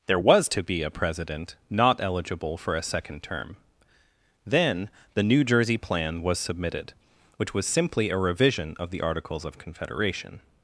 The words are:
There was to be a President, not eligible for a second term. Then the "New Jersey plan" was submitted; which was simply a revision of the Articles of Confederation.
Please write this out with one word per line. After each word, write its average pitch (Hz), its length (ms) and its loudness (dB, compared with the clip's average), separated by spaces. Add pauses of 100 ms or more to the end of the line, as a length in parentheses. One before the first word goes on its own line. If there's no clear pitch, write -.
There 95 120 4
was 151 320 6
to 95 140 0
be 85 180 -2
a 76 80 -2
President, 80 640 -4 (140)
not 120 320 4
eligible 87 560 -4
for 85 180 -2
a 82 60 -2
second - 400 -6
term. - 360 -10 (880)
Then 110 440 2 (240)
the 104 100 2
"New 131 200 6
Jersey 117 340 4
plan" 82 440 -2
was 87 180 0
submitted; 85 540 -6 (420)
which - 180 -4
was 98 120 -2
simply 117 440 0
a 90 80 0
revision 90 640 2
of 87 100 -6
the 90 120 -6
Articles 80 440 -4
of 73 120 -10
Confederation. - 840 -6 (240)